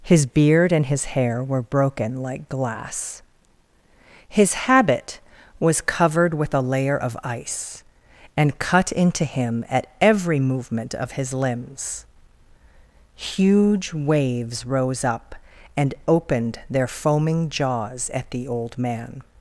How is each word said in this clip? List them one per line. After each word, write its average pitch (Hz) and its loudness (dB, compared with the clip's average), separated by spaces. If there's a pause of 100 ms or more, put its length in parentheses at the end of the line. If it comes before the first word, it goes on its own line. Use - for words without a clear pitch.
His 156 6
beard 156 4
and 156 2
his 139 -2
hair 123 -2
were 131 -2
broken 131 -2
like 131 -10
glass. - -8 (1040)
His 208 4
habit 240 2 (400)
was 160 2
covered 170 2
with 151 -2
a 139 2
layer 135 0
of 120 -4
ice - -10 (520)
and 151 2
cut - 2
into 175 2
him 117 -2
at 127 0 (120)
every 180 4
movement 127 -2
of - -6
his 131 -6
limbs. 135 -6 (1080)
Huge 202 2
waves 127 0
rose 131 -2
up 117 -4 (400)
and 139 0 (120)
opened 135 0 (100)
their 131 0
foaming 156 0
jaws 127 -4
at 123 -6
the 123 -6
old 120 -6
man. 123 -6 (200)